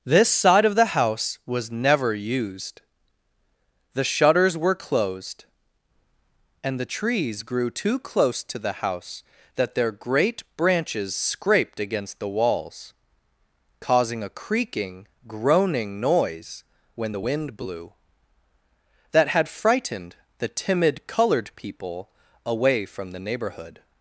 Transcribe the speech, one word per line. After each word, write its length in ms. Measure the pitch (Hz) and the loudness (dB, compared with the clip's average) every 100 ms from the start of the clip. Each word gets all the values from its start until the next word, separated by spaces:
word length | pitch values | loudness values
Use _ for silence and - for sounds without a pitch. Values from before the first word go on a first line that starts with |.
This 260 | - 160 233 | 6 6 6
side 360 | - 190 190 | 4 6 6
of 80 | 214 | 6
the 240 | 202 226 165 | 4 2 4
house 400 | 117 110 - - | 0 0 -6 -8
was 240 | - 123 113 | -6 -4 -4
never 460 | 117 135 147 123 | 0 4 4 2
used; 680 | 104 104 127 104 95 - - _ _ _ _ _ _ _ _ _ _ _ | -2 -2 -2 -4 -6 -14 -16 _ _ _ _ _ _ _ _ _ _ _
the 100 | 127 | -4
shutters 540 | 131 - 151 165 185 165 | -2 4 6 6 4 2
were 160 | 170 | 0
closed; 720 | 185 - 127 101 95 - - _ _ _ _ _ _ _ _ _ _ _ _ | -2 -2 0 0 -4 -12 -16 _ _ _ _ _ _ _ _ _ _ _ _
and 160 | 139 131 | -6 -4
the 100 | 127 | -6
trees 540 | - 220 240 131 104 | -4 -2 -2 -2 -6
grew 260 | 110 123 123 | -4 -2 -2
too 300 | - 208 254 | -2 -2 -2
close 440 | - 208 139 - | -2 2 2 2
to 120 | - 120 | -10 -6
the 240 | 104 - | -6 -2
house 400 | 101 90 - - _ _ _ - | -4 -4 -10 -18 _ _ _ -4
that 180 | 123 | -2
their 160 | - 117 | 0 -2
great 500 | 104 - 135 202 233 - - | -4 -2 2 2 -2 -18 -2
branches 580 | 185 180 156 110 98 | 0 2 -2 -6 -4
scraped 640 | - - - - 202 - - | -4 -6 -4 2 2 2 -4
against 380 | 101 107 98 - | -4 -4 -6 -8
the 100 | 104 | -4
walls, 680 | 101 117 95 80 - - _ _ _ _ _ _ _ _ _ | 0 2 0 -4 -14 -20 _ _ _ _ _ _ _ _ _
causing 440 | - 127 117 117 | 2 2 2 -4
a 60 | 101 | -8
creaking, 800 | - - 220 240 110 98 92 101 _ - | -10 -4 -4 -2 -4 -6 -10 -20 _ -14
groaning 760 | 110 123 170 196 139 104 101 | -2 2 4 2 -2 -4 -4
noise 600 | 123 175 104 82 - - _ _ _ | 0 0 0 -6 -14 -20 _ _ _
when 180 | - 110 | -8 -6
the 140 | 104 | -4
wind 340 | 110 151 147 107 | -4 -4 -6 -8
blew, 380 | 95 85 85 _ _ _ _ _ _ _ _ _ _ _ _ | -10 -8 -12 _ _ _ _ _ _ _ _ _ _ _ _
that 160 | 156 147 | 4 4
had 200 | 175 151 | 2 0
frightened 680 | - 214 254 - 101 87 - _ _ | 0 2 2 -2 -8 -10 -18 _ _
the 120 | 117 | -6
timid 580 | - - 185 165 131 - | -4 -2 2 2 0 -4
colored 440 | - 233 139 107 | 0 2 2 -2
people 560 | - 110 - 90 87 98 _ _ _ | -12 -12 -8 -8 -8 -12 _ _ _
away 400 | 117 113 131 120 | -6 2 2 2
from 280 | 95 - 95 | -2 -8 -8
the 120 | 90 | -8
neighborhood. 560 | 95 120 107 - 82 78 _ _ | -6 -6 -6 -8 -16 -16 _ _